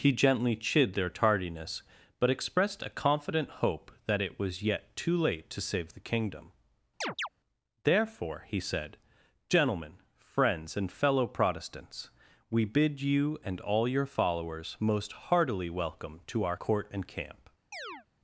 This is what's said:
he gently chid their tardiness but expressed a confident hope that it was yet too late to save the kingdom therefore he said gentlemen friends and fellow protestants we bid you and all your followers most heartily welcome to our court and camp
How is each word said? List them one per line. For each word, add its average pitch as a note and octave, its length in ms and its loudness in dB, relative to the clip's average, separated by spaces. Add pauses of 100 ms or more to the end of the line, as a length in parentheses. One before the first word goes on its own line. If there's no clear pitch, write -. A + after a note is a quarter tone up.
he C#3+ 100 6
gently B2 440 4
chid G#2+ 400 2
their F#2 160 0
tardiness F2+ 720 0 (360)
but B2 120 4
expressed - 500 -2
a - 80 -8
confident D3+ 720 -2
hope F2 300 0 (160)
that G2+ 120 2
it G2 200 -4
was F#2+ 240 -4
yet G#2 320 -2
too E3+ 200 0
late B2+ 360 -2
to - 100 -6
save F2 320 -4
the - 140 -18
kingdom G2 460 -4 (1300)
therefore D3+ 640 0
he G2 120 -2
said D#2 380 -6 (500)
gentlemen F#2 500 0 (180)
friends F2 600 -2
and G2 160 -2
fellow C3+ 360 2
protestants - 800 -4 (400)
we A2+ 160 2
bid D3 340 2
you C#3+ 440 2
and F#2 180 -4
all G#2+ 260 2
your C3 200 0
followers E2 720 -2
most G#2+ 320 0
heartily G2+ 580 0
welcome D#2+ 560 -4
to G#2+ 180 -2
our F2 140 -2
court G#2 380 -2
and G2 160 -6
camp - 420 -12 (760)